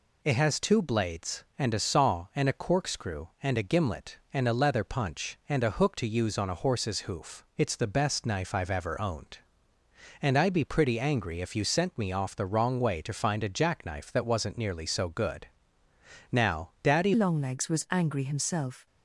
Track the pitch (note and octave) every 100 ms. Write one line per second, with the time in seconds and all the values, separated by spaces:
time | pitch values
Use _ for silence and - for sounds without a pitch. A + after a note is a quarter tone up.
0 | _ _ D#3 B2 D3+ - - A3 E3 A2
1 | F2+ E2 - - - - C3 G#2+ - D3+
2 | C3 F2 F2+ - C#3 - - F3+ - -
3 | G2+ D2+ D#2 _ C#3 A#2 F#2+ E3+ C#3+ D2+
4 | - - _ C#3+ A#2+ A#2 C#3+ A#2+ G2 C3
5 | G2 D2 - - - C#3 A#2 - G3 -
6 | A#2 A2+ A2+ G#2+ G2 - C3+ B2 - F#2+
7 | - E2+ - - _ - D3+ - A2+ C3+
8 | C#3+ - A#2+ G2 F#2 G2 F2+ F#2+ E2+ D#2+
9 | G2+ D2+ - - _ _ _ _ _ -
10 | - - C#3+ C3 F#3 F3 B2+ - C#3 A2+
11 | C#3 C3+ F#2 E2 F2+ G#2+ G2+ - F3+ -
12 | G2 F#2 G2 - F#2+ A2 A#2+ B2+ B2 E2
13 | - G#2 A2 G#2+ G#2+ F#2+ D#3+ D#3+ - D2
14 | - B2+ A#2 A2+ G#2+ - G#2+ E2 E2 -
15 | F2+ E2 G2 D2 - _ _ _ _ _
16 | - - - B2 A2 D#2+ E2+ _ D3 D3+
17 | G3 A3+ F#3+ D#3+ C3 C3 - D#3+ - F3+
18 | D#3+ C#3 C3+ C#3+ - E3+ C3 - _ _